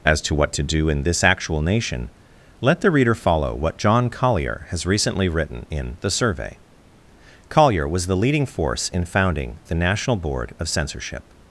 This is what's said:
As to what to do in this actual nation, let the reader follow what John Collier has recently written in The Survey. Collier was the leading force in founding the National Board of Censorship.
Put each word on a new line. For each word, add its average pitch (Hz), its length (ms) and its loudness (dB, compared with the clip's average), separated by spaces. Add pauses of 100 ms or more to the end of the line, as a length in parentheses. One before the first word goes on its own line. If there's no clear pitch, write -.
As 78 200 4
to - 120 -2
what 71 180 2
to 76 100 -2
do 78 260 0
in 71 140 0
this 82 200 0
actual 90 380 2
nation, 80 480 -2 (500)
let 147 220 2
the 202 100 4
reader 123 240 4
follow 78 400 0
what 71 220 -2
John 120 320 2
Collier 90 600 -2
has 85 160 -6
recently 95 440 2
written 76 400 -4
in 71 320 -6
The - 80 -2
Survey. 71 500 -2 (920)
Collier 113 380 4
was 87 200 -2
the 95 80 2
leading 135 300 2
force 73 440 -4
in 87 160 -2
founding 82 600 0
the 85 80 -2
National 92 400 0
Board 69 440 -6
of 82 100 -6
Censorship. - 640 -6 (160)